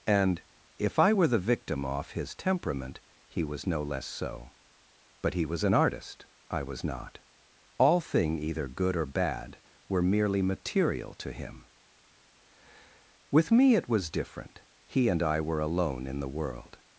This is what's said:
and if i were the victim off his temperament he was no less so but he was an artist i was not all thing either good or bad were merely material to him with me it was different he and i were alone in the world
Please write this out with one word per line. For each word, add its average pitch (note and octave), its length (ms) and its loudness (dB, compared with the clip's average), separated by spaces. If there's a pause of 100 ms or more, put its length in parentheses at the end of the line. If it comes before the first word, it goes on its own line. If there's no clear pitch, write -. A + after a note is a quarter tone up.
and F#2+ 360 4 (360)
if G#2 200 0
i F#3 160 6
were F#3+ 160 4
the A#2+ 100 2
victim F2+ 480 0
off C#2 260 -4
his D2+ 220 -4
temperament C#2 640 -4 (280)
he E2+ 160 -2
was D2 240 -4
no D#2+ 140 0
less C#2+ 240 -4
so A#1+ 440 -10 (720)
but D#2+ 120 0
he E2+ 120 0
was E2 180 -2
an G2 100 4
artist A#2+ 520 -2 (240)
i D2 140 -2
was C2 200 -8
not B1+ 360 -8 (580)
all D#3 220 4
thing D#2+ 380 0
either D2+ 300 -4
good F#2 280 -2
or E2 100 0
bad C2+ 520 -4 (300)
were F#2 140 0
merely G2 400 2
material F#2+ 760 -2
to C2+ 160 -8
him - 360 -12 (1600)
with D#3+ 200 4
me B3+ 240 8
it - 120 0
was G2 220 0
different - 520 -6 (240)
he B2+ 220 2
and F2 140 2
i D#2 180 2
were D#2 200 0
alone D#2 480 0
in C2+ 120 -4
the C2+ 80 -4
world C2+ 520 -6 (200)